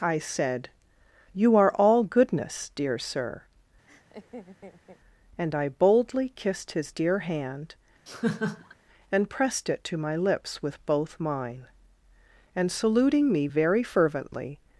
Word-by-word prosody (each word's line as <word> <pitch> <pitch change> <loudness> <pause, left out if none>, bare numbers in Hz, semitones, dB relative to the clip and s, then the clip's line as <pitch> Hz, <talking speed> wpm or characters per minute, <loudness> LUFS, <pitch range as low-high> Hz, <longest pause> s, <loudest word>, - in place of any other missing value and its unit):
I 165 -2 +1
said, 130 -5 -3 0.6
You 225 +4 +5
are 200 -2 +7
all 215 +4 +6
goodness, 245 +6 +1
dear - - -3
sir; - - -6 1.9
and 160 -3 -3
I 145 -1 -1
boldly 235 - +3
kissed 195 -7 -6
his 160 -3 -5
dear 175 +5 0
hand, 150 -4 -7 1.3
and 195 +1 +1
pressed 265 -3 -1
it - - -4
to 175 - -5
my 155 0 -4
lips 190 +4 -2
with 150 -1 -8
both 155 +2 -2
mine. 130 -6 -6 0.9
And 180 0 0
saluting 250 - +3
me 145 -4 +1
very 160 +11 +2
fervently 145 - -1
175 Hz, 120 wpm, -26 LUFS, 150-215 Hz, 1.9 s, are